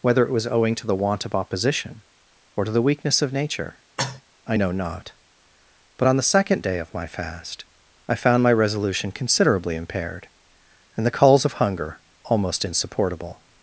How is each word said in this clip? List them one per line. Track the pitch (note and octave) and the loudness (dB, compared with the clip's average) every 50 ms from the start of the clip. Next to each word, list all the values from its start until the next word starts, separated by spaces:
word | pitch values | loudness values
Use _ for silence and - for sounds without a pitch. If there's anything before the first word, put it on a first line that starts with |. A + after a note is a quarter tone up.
'Whether | - B2+ A#2+ B2 A#2+ | 2 4 4 4 2
it | - | 2
was | C3 A2+ A2 | 2 -2 -2
owing | A#2+ B2 A#2 A2+ A2 A2+ | 0 0 2 2 2 0
to | - - | -2 -2
the | G#2+ G2 | -2 -2
want | F#2+ G2 G2+ G#2 G2+ - | 0 0 0 0 -2 -4
of | F#2+ - | -4 -2
opposition, | F#2+ F2+ _ - F#2 G#2 C3 D3+ - - - - A2 _ _ _ _ _ _ _ _ _ _ _ | -4 -2 _ -4 -2 0 0 -2 -2 -8 -10 -14 -16 _ _ _ _ _ _ _ _ _ _ _
or | - G2 | -4 -4
to | G#2+ | 0
the | A2 A#2 | 0 2
weakness | A#2 C#3 D3 C#3+ - D3 C3+ - | 2 2 0 0 -2 -2 0 0
of | D3 C3 | -2 -2
nature, | C3+ C#3 D3 D3 - - E2 - - _ _ _ _ - C3+ C3 B2+ - _ _ _ _ _ | -2 -4 -4 -4 -6 -8 -8 -10 -12 _ _ _ _ -8 -8 -8 -8 -14 _ _ _ _ _
I | - A2+ | -2 0
know | G#2+ G2 F2+ | 0 2 0
not; | F2+ F#2+ F#2 E2+ E2+ F2 - - - _ _ _ _ _ _ _ _ _ _ _ _ _ _ _ _ | 0 -2 -4 -4 -6 -10 -14 -18 -20 _ _ _ _ _ _ _ _ _ _ _ _ _ _ _ _
but | - - | 0 2
on | C3 C3 | 2 2
the | C3+ B2+ - | 2 0 2
second | - G3 G3 - G3 - | 2 2 2 2 -2 0
day | F2 G2 F#2 F2 | 0 -2 -2 -2
of | E2 - | -6 -6
my | - F2 E2+ | -8 -8 -8
fast, | E2+ - - E2+ E2 E2 E2+ - - - - - _ _ _ _ _ _ _ _ - | -8 -8 -8 -8 -8 -10 -12 -14 -14 -14 -16 -16 _ _ _ _ _ _ _ _ -4
I | A2+ | -4
found | - - B2 A#2+ B2 | 2 4 4 4 6
my | B2 A#2+ | 4 4
resolution | A#2+ A2 G#2+ G#2 G#2+ G#2 G2+ G2+ F#2 - - G2 | 4 4 4 2 0 -2 -2 -2 -2 -4 -6 -6
considerably | - - C3+ A#2 - - G3 D#3 G#2+ F#2 E2+ F2 E2 | -6 -6 -2 -2 2 2 4 4 4 2 0 -4 -4
impaired, | D#2+ E2 - - G2 E2 F2 F2 - - _ _ _ _ _ _ _ _ _ _ _ _ _ _ | -4 -6 -6 -6 -6 -6 -6 -10 -12 -16 _ _ _ _ _ _ _ _ _ _ _ _ _ _
and | - A2 | 0 0
the | A#2 - | 0 4
calls | - D3+ C3+ C#3 C#3 - | 6 8 8 8 8 4
of | C3+ - | 0 0
hunger | - B2 G#2 F#2+ F2 D2+ D#2 D2+ - _ _ _ _ _ - | 0 -2 0 0 -4 -6 -8 -10 -14 _ _ _ _ _ 0
almost | A#2 G#2+ G2 F2+ - - G#2+ | 0 2 2 -2 -2 -4 -6
insupportable. | F#2 E2+ - - F2 - - G2+ F#2 F2 D#2+ E2+ E2+ F2 _ _ _ _ _ | -4 -4 -6 -8 -6 -2 -2 -2 -2 -2 -6 -10 -12 -12 _ _ _ _ _